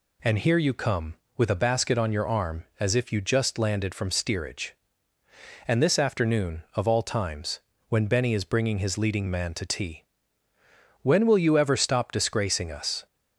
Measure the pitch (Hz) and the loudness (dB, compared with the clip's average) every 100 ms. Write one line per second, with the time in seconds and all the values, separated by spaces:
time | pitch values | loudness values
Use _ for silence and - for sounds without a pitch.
0 | _ _ 120 107 160 170 147 123 120 92 | _ _ -2 2 2 2 2 0 -2 -2
1 | 80 - _ - 110 92 120 127 - 117 | -4 -12 _ -2 0 2 0 0 0 0
2 | 110 104 101 113 87 82 - _ 101 117 | 2 0 0 -2 -2 -6 -10 _ 0 0
3 | - 110 98 131 127 - 110 101 95 - | 0 -4 0 0 0 -2 -2 0 -4 -4
4 | 95 - - 95 71 60 - _ _ _ | -4 -4 -2 -4 -6 -10 -14 _ _ _
5 | _ _ _ - - - - 117 170 - | _ _ _ -20 -20 -12 -2 2 2 2
6 | 139 - 113 113 90 82 - - 101 113 | 0 0 0 2 -2 -6 -6 -2 2 0
7 | - 120 90 73 78 - _ _ _ 113 | 0 -4 -4 -6 -10 -10 _ _ _ 0
8 | 107 123 123 107 95 113 113 104 101 98 | 2 2 2 -2 0 0 0 0 -2 0
9 | 107 104 98 90 87 82 - - 90 78 | 0 0 -2 -4 -4 -6 -8 -6 -6 -8
10 | _ _ _ _ _ _ _ _ _ _ | _ _ _ _ _ _ _ _ _ _
11 | 127 175 226 208 165 151 143 131 - 127 | 2 4 6 6 6 4 4 2 2 0
12 | - 107 - 110 98 - 85 73 - - | 0 -2 -2 0 -2 -2 -4 -6 -8 -8
13 | - _ _ | -12 _ _